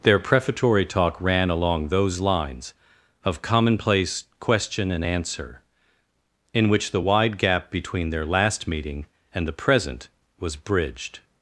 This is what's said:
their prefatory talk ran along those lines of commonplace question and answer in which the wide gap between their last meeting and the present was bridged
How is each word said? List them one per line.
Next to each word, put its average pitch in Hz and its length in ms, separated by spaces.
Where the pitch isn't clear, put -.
their - 160
prefatory 120 640
talk 87 360
ran 92 300
along 85 380
those 92 300
lines 78 540
of 90 200
commonplace 110 800
question 104 500
and 85 160
answer 87 580
in 110 160
which 104 220
the 95 100
wide 104 360
gap 92 340
between 85 400
their 80 140
last 95 440
meeting 73 380
and 85 120
the - 60
present 78 560
was 80 180
bridged 78 640